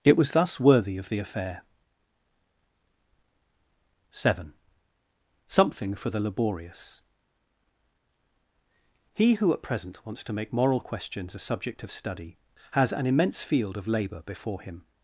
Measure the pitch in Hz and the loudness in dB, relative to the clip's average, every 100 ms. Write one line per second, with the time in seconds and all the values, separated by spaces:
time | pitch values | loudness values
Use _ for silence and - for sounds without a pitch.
0 | 143 - 147 160 175 - 131 127 98 95 | 6 6 4 2 0 4 8 8 4 -6
1 | 95 104 98 107 92 90 _ _ _ _ | -4 -6 -4 -6 -6 -8 _ _ _ _
2 | _ _ _ _ _ _ _ _ _ _ | _ _ _ _ _ _ _ _ _ _
3 | _ _ _ _ _ _ _ _ _ _ | _ _ _ _ _ _ _ _ _ _
4 | _ - - 92 78 _ _ _ _ _ | _ 0 0 0 -6 _ _ _ _ _
5 | _ _ _ _ _ - 196 - 98 98 | _ _ _ _ _ 2 2 0 -8 -4
6 | 120 107 104 98 110 87 85 - - - | -4 -2 -4 0 -2 -2 -10 -16 -18 -18
7 | _ _ _ _ _ _ _ _ _ _ | _ _ _ _ _ _ _ _ _ _
8 | _ _ _ _ _ _ _ _ _ _ | _ _ _ _ _ _ _ _ _ _
9 | _ - 233 214 196 151 - 110 90 90 | _ 2 4 6 2 2 -2 -4 -4 -12
10 | 110 104 - 107 107 117 131 127 - 104 | -12 -10 -6 -6 -2 2 2 2 -2 -8
11 | - 104 92 95 - 113 123 - 113 - | -8 -10 -10 -12 -6 -6 -6 -10 -12 -10
12 | 110 90 85 - _ _ - 143 131 - | -8 -8 -12 -18 _ _ -4 0 0 0
13 | 131 135 190 - - 139 104 95 98 110 | 0 2 2 -2 -2 -2 0 -6 -2 -2
14 | 98 87 90 95 113 95 - 87 _ _ | -2 -8 -12 -10 -8 -8 -10 -14 _ _